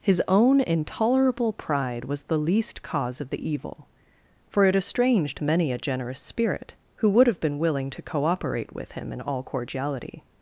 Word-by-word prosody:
His 190 -4 +4
own 245 +8 +6
intolerable 235 +6 +1
pride 130 -8 -3
was 145 +2 -4
the 160 -2 0
least 185 +9 0
cause 135 -4 -3
of 140 - -7
the - - -5
evil; 150 -2 -6 0.6
for 200 - +3
it 190 0 +5
estranged 195 - +2
many 155 -1 +2
a 125 - -3
generous 130 0 -4
spirit, 230 -1 -2 0.2
who 215 - +3
would 240 +6 +7
have 230 -8 +1
been 145 -2 -1
willing 145 -4 0
to - - -10
co 150 -4 -3
operate 175 +3 -1
with - - -10
him - - -8
in - - -8
all 130 -2 -4
cordiality. 130 +1 -5
155 Hz, 180 wpm, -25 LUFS, 135-205 Hz, 0.6 s, would